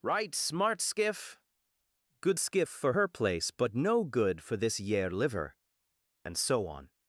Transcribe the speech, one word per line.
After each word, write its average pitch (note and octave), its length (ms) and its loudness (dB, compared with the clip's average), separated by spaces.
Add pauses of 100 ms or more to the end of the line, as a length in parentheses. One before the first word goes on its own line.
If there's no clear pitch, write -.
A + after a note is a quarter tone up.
"Right F3+ 320 -2
smart G3 480 0
skiff!" - 560 -2 (840)
"Good - 180 2
skiff - 320 0
for - 260 0
her G3 160 4
place, F#2 440 0
but A2 240 0
no G#3 300 2
good G#2+ 360 2
for - 160 -4
this A2 240 0
yere G2 300 0
liver!" F#2+ 440 -2 (720)
and F2 120 -6
so A2+ 300 0
on. C#2+ 240 -12 (180)